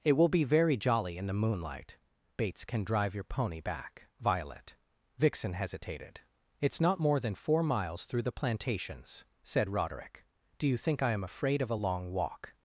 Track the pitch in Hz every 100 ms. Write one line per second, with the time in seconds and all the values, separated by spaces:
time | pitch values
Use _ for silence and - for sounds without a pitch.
0 | 156 139 165 170 131 151 165 123 127 117
1 | 92 85 98 101 110 95 78 69 - -
2 | _ _ _ - 107 - - 113 95 110
3 | 101 98 - - 110 85 90 85 - -
4 | - _ 117 92 73 - - - _ _
5 | _ - 147 - 101 87 98 - - 76
6 | 67 - _ _ _ _ 139 - 165 190
7 | 156 143 113 98 - 160 160 117 87 85
8 | - 120 117 - 127 113 - 104 - 65
9 | - - - _ - 131 98 98 82 69
10 | - - _ _ _ _ 143 123 - 147
11 | 127 107 92 - 139 139 120 110 101 90
12 | 90 92 82 - - _